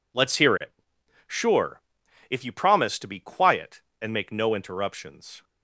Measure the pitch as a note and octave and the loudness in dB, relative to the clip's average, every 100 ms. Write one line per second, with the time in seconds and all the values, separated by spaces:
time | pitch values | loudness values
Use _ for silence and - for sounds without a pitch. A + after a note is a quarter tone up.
0 | _ B2 C3 - D3 G2 - _ _ _ | _ 0 0 4 4 4 -4 _ _ _
1 | _ _ _ - A#3 E3 D2 B1 _ _ | _ _ _ -4 0 2 0 -8 _ _
2 | _ _ _ B2+ B2 - F#3 G3+ A2+ - | _ _ _ -8 -8 -2 4 4 2 -4
3 | G2+ G2 - - F#3 G#2 - - _ _ | -10 -14 -16 2 2 2 -4 -20 _ _
4 | A2 A2 G2 G#2+ A2+ G#2+ F#2 F#2 G2 - | -6 -6 -6 -2 -2 -2 -6 -6 -6 -8
5 | C#2+ C#2+ - - _ _ | -18 -20 -20 -20 _ _